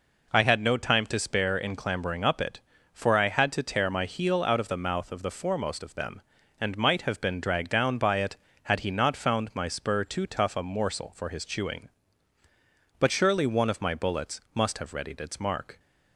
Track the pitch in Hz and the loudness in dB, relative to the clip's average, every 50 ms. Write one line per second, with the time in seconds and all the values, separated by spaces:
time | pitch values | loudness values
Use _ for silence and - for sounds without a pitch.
0 | _ _ _ _ _ _ - 110 113 123 117 110 107 117 123 120 - - 117 113 | _ _ _ _ _ _ 4 6 6 6 4 4 4 2 0 0 2 4 4 4
1 | 110 - - 107 - - - 98 95 95 95 95 - 101 98 95 - 101 92 92 | 4 0 -2 -4 -2 0 0 2 2 2 0 0 -2 -4 -6 -4 -4 -4 -2 -2
2 | 87 87 85 85 95 135 - - 90 - - - _ _ _ _ _ _ _ - | -2 -4 -4 0 0 0 0 0 -4 -6 -6 -12 _ _ _ _ _ _ _ 0
3 | - 120 110 104 104 101 - - 139 139 - 143 131 - - 104 98 95 95 92 | 2 4 4 6 4 2 4 2 2 2 0 -4 -6 -2 0 0 0 2 0 0
4 | 92 92 - - 175 180 180 180 - - 117 113 104 - 92 90 90 90 90 87 | -2 -2 -4 -2 0 0 0 0 2 2 2 0 0 -2 -4 -4 -2 -2 -2 -2
5 | 87 - - 92 92 92 - - - 180 190 160 101 76 73 - - 78 - - | -4 -6 -10 -6 -6 -6 -6 -4 -4 -4 -2 -2 -2 -4 -6 -6 -10 -12 -8 -8
6 | 73 - - 98 _ _ _ _ _ _ _ _ 113 104 95 101 110 135 175 - | -8 -8 -8 -14 _ _ _ _ _ _ _ _ -4 -4 -2 2 2 2 2 2
7 | - - 104 - - 95 90 90 87 98 90 87 85 - - 113 123 131 127 120 | 0 -2 -2 0 -2 -2 -2 -2 -2 0 0 0 -2 0 0 2 2 2 0 2
8 | 113 104 101 98 98 98 - _ _ _ _ _ _ - 104 - - 101 95 101 | 2 2 2 2 0 -2 -4 _ _ _ _ _ _ -2 0 0 0 -4 0 2
9 | 120 143 139 - - 131 117 110 110 104 _ 98 87 85 - - _ 110 104 101 | 2 2 2 0 0 0 0 0 -2 -4 _ -4 -4 -4 -6 -4 _ 0 0 0
10 | 98 _ - 185 190 - - - 104 98 - 101 87 90 95 107 107 95 - - | -2 _ -4 -6 -6 -4 0 0 0 0 0 -4 -6 -4 -2 -2 -2 -2 -2 -6
11 | 82 - - - 87 82 82 80 - - - 113 101 87 - - - - _ _ | -10 -12 -10 -10 -8 -8 -6 -8 -8 -6 -6 -4 -4 -4 -6 -10 -12 -20 _ _
12 | _ _ _ _ _ _ _ _ _ _ _ _ _ _ _ _ _ _ _ _ | _ _ _ _ _ _ _ _ _ _ _ _ _ _ _ _ _ _ _ _
13 | - 131 - - 185 190 196 190 151 123 113 117 113 113 101 - 101 87 82 80 | 2 2 4 4 4 4 4 4 2 2 2 2 2 2 0 0 -2 -2 -2 0
14 | - 92 87 76 76 - - - _ _ _ 113 110 104 - - 82 71 - 73 | 0 0 0 0 -4 -6 -10 -16 _ _ _ 0 0 0 0 -8 -10 -8 -6 -8
15 | 65 - 73 - 76 73 - - 98 101 90 - - - - _ _ _ _ _ | -8 -8 -8 -10 -10 -10 -8 -4 -2 -2 -2 -2 -6 -10 -20 _ _ _ _ _
16 | _ _ _ | _ _ _